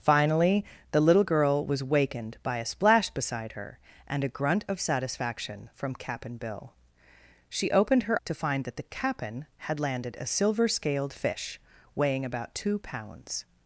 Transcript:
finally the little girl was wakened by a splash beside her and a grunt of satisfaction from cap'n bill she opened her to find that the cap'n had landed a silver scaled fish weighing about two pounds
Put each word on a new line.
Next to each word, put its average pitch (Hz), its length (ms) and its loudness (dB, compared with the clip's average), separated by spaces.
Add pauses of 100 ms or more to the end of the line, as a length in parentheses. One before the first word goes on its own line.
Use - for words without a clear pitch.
finally 160 640 4 (260)
the 151 80 4
little 170 240 8
girl 147 400 2
was 139 200 -2
wakened 131 580 0
by 123 160 -4
a 117 80 -4
splash 214 460 4
beside 113 400 -6
her - 260 -12 (300)
and 143 160 -2
a 139 60 -2
grunt 147 380 0
of 196 140 -4
satisfaction 120 920 -4
from 131 200 -6
cap'n 120 440 -10
bill 110 360 -10 (760)
she - 220 -4
opened 214 320 4
her - 220 0
to 156 100 -4
find 139 300 -2
that - 120 -8
the 143 60 -8
cap'n 135 640 -6 (120)
had 151 200 -4
landed 127 400 -4
a 127 80 -6
silver 214 400 2
scaled 143 460 0
fish - 480 -4 (340)
weighing 135 300 2
about 120 280 -6
two 208 260 -2
pounds 113 680 -10 (200)